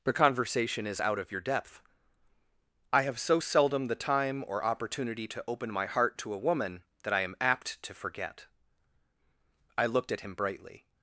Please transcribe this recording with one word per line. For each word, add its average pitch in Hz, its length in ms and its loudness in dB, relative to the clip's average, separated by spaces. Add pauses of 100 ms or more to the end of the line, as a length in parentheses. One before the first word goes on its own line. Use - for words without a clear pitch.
The 135 100 2
conversation 120 720 2
is 101 140 -4
out 104 180 2
of 95 140 -6
your 95 80 -2
depth? - 420 -4 (1080)
I 135 100 6
have 131 180 -2
so 165 200 4
seldom 143 480 4
the 117 80 -2
time 139 520 0
or 98 180 -4
opportunity 113 640 -2
to - 180 -8
open 120 240 -4
my 98 160 0
heart 120 320 2
to 107 140 -6
a 98 60 -2
woman 110 440 -2 (200)
that 104 100 -2
I 98 80 4
am 92 200 -4
apt - 420 0
to - 120 -12
forget." - 520 -8 (1300)
I 117 100 4
looked 120 240 0
at 107 100 -2
him 98 140 -10
brightly. 98 520 -6 (160)